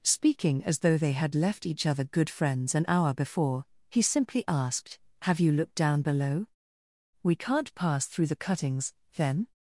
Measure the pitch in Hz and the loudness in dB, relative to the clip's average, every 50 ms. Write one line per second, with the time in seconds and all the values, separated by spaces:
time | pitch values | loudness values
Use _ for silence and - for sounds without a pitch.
0 | _ - - - - 311 285 - - 160 135 135 - - 160 - - 170 160 151 | _ 0 0 2 2 2 2 4 0 0 0 2 0 -2 -2 2 4 2 4 4
1 | 160 143 139 135 160 147 139 147 165 196 208 - - 175 151 - - 156 143 139 | 2 0 0 0 -2 0 0 0 0 0 -2 -4 -6 -8 -6 -2 0 0 0 0
2 | 135 139 - 170 156 - - - 160 143 135 127 127 127 - 151 165 - 175 180 | -4 -2 0 0 0 0 0 -2 -2 0 0 -2 -2 0 0 0 0 2 2 2
3 | 170 147 135 - 143 - - 180 156 135 127 131 135 _ - - _ _ - 247 | 2 0 0 -2 -4 -4 -2 -2 -2 0 -2 -4 -8 _ -20 -20 _ _ 0 0
4 | 208 - - 294 254 - - 247 - - 170 143 131 127 - - - - - _ | 0 2 0 0 -2 0 -2 -4 -2 0 0 0 0 -2 -4 -6 -10 -12 -20 _
5 | - - _ _ - 185 175 160 175 160 147 147 165 - _ - 160 147 147 147 | -20 -20 _ _ -2 0 2 4 4 4 4 2 0 -2 _ 0 0 2 2 2
6 | 139 151 143 139 139 139 139 165 220 _ _ _ _ _ _ _ _ _ _ _ | 0 0 0 0 0 0 -2 -4 -4 _ _ _ _ _ _ _ _ _ _ _
7 | _ _ _ _ - 175 170 - - - 269 302 294 - _ - 175 165 143 139 | _ _ _ _ 0 0 0 0 0 -2 -2 -2 -2 -4 _ -4 -2 0 0 0
8 | - - - - 165 151 156 _ - - 190 - - 135 131 135 131 - _ _ | -2 -4 -2 -2 0 0 0 _ -2 -4 -2 -2 -2 -2 -2 -4 -6 -8 _ _
9 | _ _ _ - 156 135 135 165 233 _ _ _ _ | _ _ _ -2 0 0 0 -2 -4 _ _ _ _